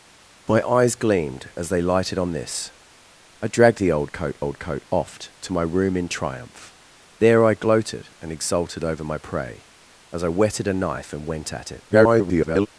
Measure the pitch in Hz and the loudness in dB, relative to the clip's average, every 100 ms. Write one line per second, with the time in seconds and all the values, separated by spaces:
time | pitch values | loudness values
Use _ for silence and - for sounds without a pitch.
0 | - - - - - 110 - 123 123 - | -20 -20 -20 -14 0 0 2 2 2 2
1 | 113 98 73 65 - - 85 90 87 92 | 0 0 0 -8 -14 -12 -4 -2 2 0
2 | 92 92 90 78 58 - - - _ _ | 0 -4 -4 -4 -8 -10 -12 -16 _ _
3 | - _ - _ 107 - 117 - 92 76 | -20 _ -20 _ -6 6 6 6 0 0
4 | 73 - 76 - 71 71 - 71 - 90 | -2 -6 -8 -4 -8 -8 -8 -8 -2 -2
5 | 71 - - - - 90 85 90 95 90 | -2 -10 -20 -18 -6 -4 0 0 0 0
6 | 87 - 78 64 60 - - - - - | -4 -6 -6 -8 -14 -20 -20 -20 -20 -20
7 | - - 113 113 113 104 110 110 110 - | -20 2 4 6 4 2 2 2 0 -12
8 | - - 80 80 - 90 82 - 80 78 | -14 -14 -12 -8 -2 -2 -2 -4 -6 -4
9 | 78 76 - 82 62 53 - - - - | -6 -8 -6 -8 -8 -12 -20 -20 -20 -20
10 | _ 85 87 85 107 - 101 95 90 65 | _ -4 -2 2 2 2 -4 -2 -2 -4
11 | - 76 76 78 73 64 - - - 107 | -8 -10 -8 -8 -8 -10 -12 -16 2 6
12 | 113 117 90 87 76 85 104 | 6 6 2 0 2 0 0